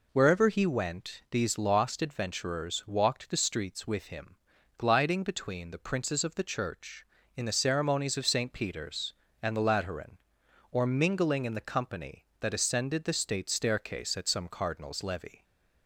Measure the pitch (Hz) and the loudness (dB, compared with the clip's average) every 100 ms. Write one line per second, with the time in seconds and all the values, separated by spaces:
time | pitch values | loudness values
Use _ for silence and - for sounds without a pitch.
0 | _ 131 139 185 220 202 190 120 90 87 | _ 6 6 8 4 4 2 2 -2 -6
1 | - - _ 120 117 - 104 101 123 - | -12 -16 _ 0 0 2 4 4 4 -2
2 | 156 - 95 - 90 85 82 - - 101 | -4 -2 -4 -4 -4 -4 -4 -6 -2 2
3 | 107 - - - - 120 95 - - 104 | 2 2 -6 -2 0 0 -4 -8 -4 -4
4 | - 80 - - _ _ _ - 117 117 | -4 -14 -14 -20 _ _ _ -2 4 4
5 | 151 185 190 - - 92 85 - - 131 | 4 0 -2 -6 -8 -8 -8 -12 -4 -4
6 | - 147 160 - 185 - 90 - - - | -2 -2 -2 -4 -6 -4 -4 -6 -16 -18
7 | - _ _ - 117 - 135 139 147 139 | -20 _ _ -8 -2 0 2 2 2 0
8 | 139 - 127 123 123 - 101 82 76 - | 0 0 0 0 -2 -4 -4 -4 -8 -8
9 | - _ _ _ 110 110 110 107 95 78 | -8 _ _ _ -2 2 4 4 0 -8
10 | 73 - _ _ _ _ _ 123 123 131 | -10 -20 _ _ _ _ _ 0 2 4
11 | 165 190 165 139 123 110 - 131 123 95 | 2 4 2 2 0 -4 -2 -2 -2 -8
12 | 69 - _ _ 110 104 - 123 131 156 | -10 -14 _ _ -4 0 0 0 0 -2
13 | 156 160 - 98 - - 117 107 - 62 | -2 -2 -2 -4 -2 0 2 0 -2 -8
14 | - 98 - 104 87 - 90 78 71 71 | -6 -4 -2 -2 -4 -4 -4 -4 -8 -6
15 | 98 90 - - _ _ _ _ | -6 -6 -8 -18 _ _ _ _